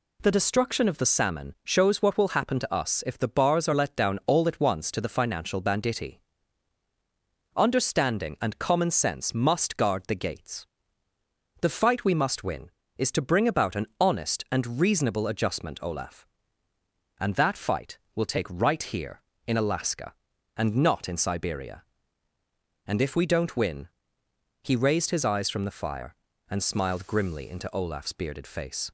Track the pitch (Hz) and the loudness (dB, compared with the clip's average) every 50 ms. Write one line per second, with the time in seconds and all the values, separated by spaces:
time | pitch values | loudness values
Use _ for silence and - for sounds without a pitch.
0 | _ _ _ _ - 214 180 202 - - - 254 254 254 - - 247 208 156 - | _ _ _ _ 2 4 4 4 0 2 2 2 2 2 0 2 2 2 2 2
1 | 131 - - - 120 98 85 73 69 69 - _ _ - - 185 185 196 208 - | 0 2 2 2 2 0 0 -4 -8 -12 -14 _ _ 2 4 6 6 6 4 4
2 | - 202 - - 202 180 - 143 131 - 147 127 - - 95 87 80 - - - | 2 2 4 4 0 2 2 -2 -2 0 -2 -2 -2 -2 -2 -4 -2 -2 -4 -4
3 | - 127 - - 131 113 _ 143 135 139 151 170 156 - 147 143 143 139 _ - | -4 -6 -2 -2 -4 0 _ 4 4 4 4 2 2 2 2 2 0 0 _ 0
4 | 110 98 98 101 _ - 135 160 165 165 - _ 147 131 95 78 78 - - 110 | 2 2 0 0 _ 2 4 4 4 2 0 _ 2 2 2 0 -4 -6 -4 -4
5 | 104 113 - - 123 120 98 82 82 - - 95 92 104 101 107 101 117 113 - | -4 -2 0 0 0 0 -2 -4 -4 -4 -6 -2 0 0 0 0 0 -2 -4 -4
6 | - 67 65 _ _ _ _ _ _ _ _ _ _ _ _ _ _ _ _ _ | -8 -10 -12 _ _ _ _ _ _ _ _ _ _ _ _ _ _ _ _ _
7 | _ _ _ _ _ _ _ _ _ _ _ - 190 240 247 254 - - - 165 | _ _ _ _ _ _ _ _ _ _ _ 2 2 4 4 2 0 2 0 2
8 | 143 127 113 101 87 76 76 _ - 110 - _ - - 175 170 175 170 - - | 2 2 0 -2 -4 -6 -6 _ -4 -4 -4 _ 0 2 2 2 2 0 0 0
9 | - 113 80 64 - - - 113 120 147 175 175 - - - - 120 104 95 95 | 0 0 -2 -2 -8 -4 -2 2 2 2 2 2 -2 -6 0 0 2 2 2 -2
10 | - - 110 90 - 87 69 - _ - - - - _ _ _ _ _ _ _ | -2 -4 -4 -2 -2 -6 -6 -8 _ -16 -16 -16 -16 _ _ _ _ _ _ _
11 | _ _ _ _ _ _ _ _ _ _ _ _ - 165 - - 214 233 247 247 | _ _ _ _ _ _ _ _ _ _ _ _ -2 -2 0 2 2 2 2 2
12 | - 202 175 156 139 131 - - - 92 80 67 - - _ _ _ _ _ - | 2 2 2 2 2 0 -2 -4 -4 -6 -6 -6 -10 -18 _ _ _ _ _ -4
13 | 131 - - 165 139 - 160 196 226 240 202 - 110 92 - 101 110 - _ _ | -4 0 0 -2 0 2 2 4 4 2 2 2 0 0 0 -2 -4 -4 _ _
14 | 185 190 143 90 80 - - - - _ 131 131 123 120 120 127 170 208 214 160 | 2 2 2 0 -2 -4 -6 -6 -4 _ -2 -2 0 -2 0 2 2 2 2 2
15 | 151 117 92 107 107 107 110 - 113 95 - - - 80 69 - - 87 80 71 | 2 0 0 0 -2 -2 -2 0 -2 -2 -2 -4 -8 -8 -8 -6 -6 -6 -6 -6
16 | 64 - - - _ _ _ _ _ _ _ _ _ _ _ _ _ _ _ _ | -8 -10 -14 -20 _ _ _ _ _ _ _ _ _ _ _ _ _ _ _ _
17 | _ _ _ _ 95 101 95 - 147 185 208 - - - 104 65 58 - - _ | _ _ _ _ -2 -2 2 2 0 0 0 -4 -2 -2 -2 -2 -4 -12 -18 _
18 | _ _ _ 110 110 - - - 85 - 90 87 107 135 160 160 - - - 90 | _ _ _ -4 -4 -2 -2 -4 -4 -4 -2 2 2 2 2 0 -4 -6 -4 -6
19 | 73 60 50 _ _ _ _ _ _ - 113 113 110 104 95 85 - - - - | -6 -6 -10 _ _ _ _ _ _ -2 0 2 2 0 0 -2 -4 -6 -6 -6
20 | - - - _ _ _ _ _ _ _ _ - 113 110 104 123 151 170 117 - | -10 -14 -16 _ _ _ _ _ _ _ _ 0 0 2 2 4 4 4 2 0
21 | - - 87 85 - 92 87 85 - 87 78 69 65 57 50 - _ _ _ _ | -4 -6 -4 -2 -2 -2 -2 -2 -2 -4 -4 -4 -8 -10 -12 -16 _ _ _ _
22 | _ _ _ _ _ _ _ _ _ _ _ _ _ _ _ _ _ - 101 104 | _ _ _ _ _ _ _ _ _ _ _ _ _ _ _ _ _ -2 0 0
23 | 131 139 - 170 175 156 170 165 170 165 - 120 113 90 73 69 69 - _ _ | 0 2 2 0 2 4 4 2 2 0 0 -2 -2 0 -2 -6 -12 -14 _ _
24 | _ _ _ _ _ _ _ _ _ _ _ _ _ - 131 117 123 139 156 170 | _ _ _ _ _ _ _ _ _ _ _ _ _ 0 2 4 4 4 2 2
25 | 165 - - 160 139 113 104 101 101 - - 104 98 101 - - - 78 71 65 | 0 0 -2 0 0 0 0 0 -2 -2 -2 -2 -4 -4 -4 -6 -6 -6 -6 -6
26 | 62 64 - _ _ _ _ _ _ _ 98 101 - - - 104 95 92 92 90 | -10 -12 -16 _ _ _ _ _ _ _ -4 -4 -4 -2 -2 0 0 0 -2 -4
27 | 95 - 107 107 98 90 80 73 65 52 82 87 - - - 98 92 85 78 71 | -4 -2 -2 0 0 0 -4 -8 -10 -10 -10 -10 -10 -6 -4 -4 -4 -4 -6 -6
28 | - - - - 90 76 71 76 73 - - - 71 67 - - - - | -8 -10 -8 -6 -6 -6 -6 -10 -12 -10 -8 -8 -8 -8 -8 -8 -8 -8